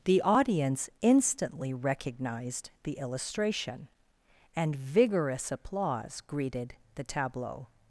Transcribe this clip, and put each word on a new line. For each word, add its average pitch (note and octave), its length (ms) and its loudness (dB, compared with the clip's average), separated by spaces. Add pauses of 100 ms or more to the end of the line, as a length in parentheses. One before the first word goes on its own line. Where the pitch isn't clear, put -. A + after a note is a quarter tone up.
The F#3 180 6
audience F3+ 640 2 (140)
instantly F3 720 4
recognized B2 960 -4 (120)
the D3+ 140 -6
illustration, C3+ 880 -4 (680)
and D#3+ 200 0
vigorous D3 760 2
applause D3 720 -4
greeted C3 520 -6 (220)
the C#3+ 80 -8
tableau. C3 640 -6 (240)